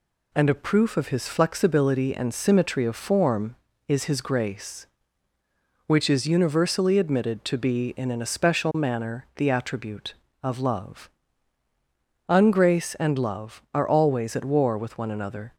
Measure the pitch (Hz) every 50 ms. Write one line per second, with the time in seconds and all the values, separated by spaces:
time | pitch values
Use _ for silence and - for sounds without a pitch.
0 | _ _ _ _ _ _ _ 151 147 143 135 - - - - 208 226 220 - 165
1 | 143 - 135 120 - - - - 165 - - - - 180 147 147 139 135 135 131
2 | 131 135 - - 127 120 - - - - 202 190 170 - - 139 120 117 113 -
3 | - - 151 151 180 139 113 101 107 113 123 _ _ _ _ _ _ - 143 135
4 | - - 147 127 - - 135 123 110 104 98 101 - - - - - _ _ _
5 | _ _ _ _ _ _ _ _ _ _ _ _ _ _ _ _ _ - 156 151
6 | - - 143 131 120 151 165 175 180 156 143 160 170 175 - - 190 185 190 202
7 | 185 151 143 123 110 117 113 107 _ - - 123 127 131 120 120 123 120 - -
8 | 131 127 120 117 117 - - - - 170 160 - - 160 156 160 151 127 120 117
9 | 113 113 117 123 - _ _ - 143 143 131 123 - - - 107 110 107 104 101
10 | _ - - _ _ _ _ _ - 131 123 123 131 131 117 92 98 95 - -
11 | - _ _ _ _ _ _ _ _ _ _ _ _ _ _ _ _ _ _ _
12 | _ _ _ _ _ - 175 190 214 220 202 185 185 175 175 170 - - - -
13 | 170 151 147 131 123 107 98 101 107 107 - - _ _ - 143 139 - 143 156
14 | 156 147 131 120 113 117 - 120 110 135 143 151 139 123 110 104 113 113 - -
15 | 113 110 107 104 101 101 110 104 107 120 _